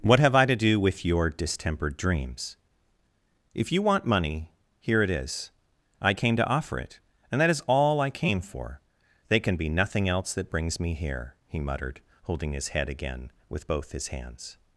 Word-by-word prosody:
What 120 +5 +8
have 145 -2 +7
I 135 0 +8
to 135 - +4
do 110 -2 +4
with 95 -1 0
your 85 -1 +2
distempered 75 -1 -4
dreams? 70 -9 -3 1.0
If 115 - -3
you 185 +4 +2
want 200 -2 +3
money, 80 -7 0 0.3
here 110 -1 +3
it 95 - 0
is. 65 -8 -5 0.5
I 95 +1 +4
came 115 +3 +1
to 115 - +3
offer 130 - -1
it; - - -13 0.3
and 130 +7 +1
that 165 - +7
is 155 -3 +2
all 145 +3 +5
I 140 0 +2
came 100 -7 0
for. 65 -6 -11 0.5
They 110 +1 +4
can 95 -5 0
be 80 -1 -3
nothing 95 +4 +1
else 95 +1 -1
that 95 - -5
brings 85 +1 -2
me 85 -1 -2
here," 65 -7 -7
he 80 - -6
muttered, 70 -2 -6 0.2
holding 75 -2 -5
his 70 0 -4
head 70 - -2
again, 65 -3 -9 0.2
with - - -9
both - - -4
his - - -6
hands. 60 -1 -12
90 Hz, 190 wpm, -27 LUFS, 75-115 Hz, 1.0 s, What